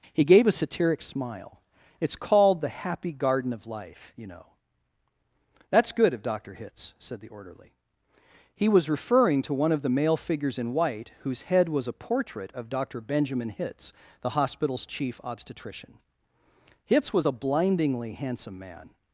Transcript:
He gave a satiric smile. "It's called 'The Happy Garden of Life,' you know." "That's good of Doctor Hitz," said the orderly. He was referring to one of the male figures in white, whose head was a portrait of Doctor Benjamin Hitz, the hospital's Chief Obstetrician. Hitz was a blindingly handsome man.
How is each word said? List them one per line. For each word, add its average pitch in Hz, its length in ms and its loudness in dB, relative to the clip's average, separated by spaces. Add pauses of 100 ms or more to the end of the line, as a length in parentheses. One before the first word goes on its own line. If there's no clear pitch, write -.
(120)
He 156 100 2
gave 190 240 8
a 208 40 6
satiric 165 520 -2
smile. 117 580 -10 (380)
"It's - 160 -2
called 196 460 4
'The 143 80 -2
Happy 175 420 -8
Garden 131 420 0
of 110 140 -10
Life,' 107 480 -14
you 110 120 -14
know." 87 200 -16 (1200)
"That's 226 220 4
good 208 220 2
of 107 100 -10
Doctor 107 320 -6
Hitz," - 420 -14
said 107 240 -12
the 107 80 -18
orderly. 101 440 -18 (800)
He 208 140 0
was 185 220 6
referring 160 540 4
to 147 100 -4
one 147 180 2
of 151 100 2
the 135 80 -2
male 151 280 2
figures 143 420 -4
in 120 140 -4
white, 135 480 -4
whose 131 220 -6
head 180 260 2
was 139 180 -2
a 120 60 -6
portrait 160 600 -6
of 117 160 -10
Doctor 131 320 -6
Benjamin 127 480 0
Hitz, - 420 -8 (300)
the 123 100 -2
hospital's 135 540 -2
Chief - 380 -6
Obstetrician. - 760 -14 (880)
Hitz 277 280 2
was 160 140 2
a 143 60 4
blindingly 139 840 0
handsome 123 440 -8
man. 85 320 -16 (240)